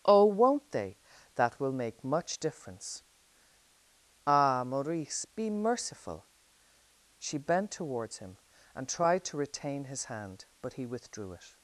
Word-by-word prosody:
"Oh, 205 +1 +11
won't 255 +7 +5
they! 100 0 -4 0.4
That 120 -2 +2
will 135 -1 0
make 115 -3 -5
much 155 +6 -1
difference." 135 -12 -7 1.2
"Ah, 140 -3 +6
Maurice, 140 +4 -2
be 220 0 -5
merciful!" 220 +3 -2 0.9
She 155 - -4
bent 175 +8 +1
towards 125 - -5
him, 95 +1 -16 0.4
and 130 0 -9
tried 175 +4 +3
to 150 - -5
retain 140 0 -4
his 135 -1 -5
hand, 105 -5 -11 0.2
but 125 0 -8
he 130 - -7
withdrew 120 -6 -10
it. 85 - -19
140 Hz, 135 wpm, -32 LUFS, 120-175 Hz, 1.2 s, Oh